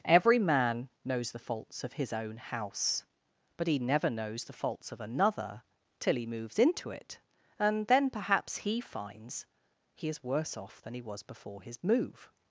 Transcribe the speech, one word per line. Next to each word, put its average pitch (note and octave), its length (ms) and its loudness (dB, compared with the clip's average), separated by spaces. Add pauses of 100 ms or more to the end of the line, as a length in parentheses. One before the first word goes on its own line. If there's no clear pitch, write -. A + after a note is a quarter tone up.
Every A3+ 360 8
man C3 500 2 (160)
knows B2+ 260 -2
the B2+ 80 -10
faults - 440 -8
of - 100 -8
his C3+ 180 -2
own A2 260 -4
house, - 640 -4 (520)
but E3+ 120 -2
he D#3 100 2
never C3+ 320 2
knows A2+ 360 -4
the - 80 -14
faults - 380 -4
of A2+ 80 -12
another A#2 640 0 (380)
till F3 160 2
he A#2+ 100 -2
moves A2+ 320 -6
into C#4 320 4
it, - 300 -12 (400)
and G#3+ 260 0
then C4+ 240 6
perhaps G3 480 0
he A3 240 -2
finds G#2+ 640 -10 (480)
he - 140 -6
is D#3 160 -6
worse C#3 340 -2
off G2 240 -14
than A#2 140 -10
he B2 60 -6
was G#2 200 -8
before G2+ 400 -12
his - 220 -12
move. G#3+ 480 0 (180)